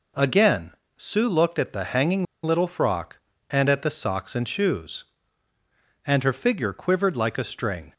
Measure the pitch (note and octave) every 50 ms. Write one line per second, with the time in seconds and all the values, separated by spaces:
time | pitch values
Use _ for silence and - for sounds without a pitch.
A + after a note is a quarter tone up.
0 | _ _ _ C#3 C#3 C3+ A#2+ D3 A3 G3+ B2 F#2 E2+ E2+ - _ _ _ _ _
1 | - - - G#3 A#3 A#3+ F#3 D#3 E3+ E3 - - C3 - - G2+ F#2 - - B2+
2 | C#3+ E3 F#3 G3 F#3 _ _ _ - D#3+ D#3+ E3 F#3 E3 - - C#3+ A2 F#2 E2+
3 | E2 _ - _ _ _ _ _ _ _ - C#3 C#3 C#3 C#3 C#3 - D3+ - -
4 | - G#2+ F#2+ F#2+ - - - B2 A#2+ - - - G3+ F#3+ C3 F2 D#2+ - - -
5 | - _ _ _ _ _ _ _ _ _ _ _ _ _ _ _ _ _ _ _
6 | _ - C#3+ C3+ A#2+ C3+ B2 - - A#3+ A#3+ F3+ B2 G2+ F#2+ - - - F#3 F3
7 | G3 F#3+ D#3 B2 A2 A2+ - - B2 - - - C3+ G#2+ F#2+ E2+ D2+ D2 _